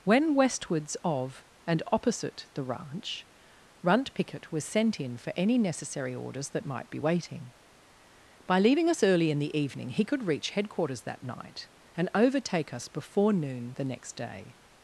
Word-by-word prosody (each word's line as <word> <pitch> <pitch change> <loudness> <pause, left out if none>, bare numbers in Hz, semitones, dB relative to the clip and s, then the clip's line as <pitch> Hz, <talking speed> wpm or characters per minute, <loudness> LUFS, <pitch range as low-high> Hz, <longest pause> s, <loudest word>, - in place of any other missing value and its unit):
When 270 +10 +6
westwards 185 - +2
of 135 -7 -3 0.2
and 165 -1 +2
opposite 220 0 0
the 145 - -4
ranch, 135 - -7 0.6
Runt 255 +6 +4
Pickett 190 - -5
was 155 -3 -3
sent 215 -2 +2
in 125 -4 -6
for - - -7
any 210 +9 +3
necessary 150 - -1
orders 135 +2 -7
that - - -4
might 140 - -7
be - - -8
waiting. 155 -4 -2 0.9
By 185 0 +5
leaving 280 - +6
us 330 -9 +3
early 175 -5 +6
in 150 - +1
the 145 +1 -2
evening 140 -4 -2
he 215 - +2
could 260 +3 -2
reach 155 -7 0
headquarters 175 - -2
that - - -9
night - - -10 0.3
and 170 +2 +1
overtake 205 - +3
us 120 -2 -7
before 200 +8 +2
noon 130 -9 -2
the 140 - -5
next 125 -2 -7
day. - - -10
165 Hz, 165 wpm, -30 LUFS, 140-215 Hz, 0.9 s, When